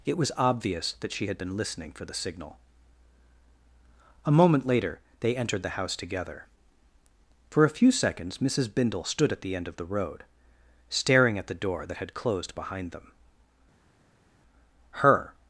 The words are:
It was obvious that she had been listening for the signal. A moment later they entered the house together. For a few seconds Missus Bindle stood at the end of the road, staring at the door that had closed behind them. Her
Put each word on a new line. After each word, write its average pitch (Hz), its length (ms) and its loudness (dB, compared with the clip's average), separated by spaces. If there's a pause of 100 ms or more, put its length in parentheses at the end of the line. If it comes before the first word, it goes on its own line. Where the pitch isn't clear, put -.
It 143 120 -2
was 156 180 0
obvious 117 640 0
that 104 100 -8
she - 160 -6
had 98 100 -6
been 92 200 -8
listening 82 340 -8
for - 140 -14
the - 80 -14
signal. 82 440 -10 (1700)
A 151 60 2
moment 156 340 6
later 107 340 0 (200)
they 117 160 0
entered 110 280 -4
the 92 140 -6
house 92 180 -6
together. 87 520 -10 (1000)
For 151 160 6
a 147 100 -2
few 254 160 8
seconds 90 500 -2
Missus 131 260 0
Bindle 104 360 0
stood - 280 0
at - 100 -6
the 95 140 -6
end 87 120 -6
of 85 80 -12
the 85 100 -8
road, 90 380 -6 (680)
staring 127 480 4
at 92 100 -8
the 98 60 -6
door 87 320 -4
that 87 120 -8
had 95 160 -10
closed 95 420 -4
behind 92 360 -8
them. - 200 -18 (1900)
Her - 340 4 (140)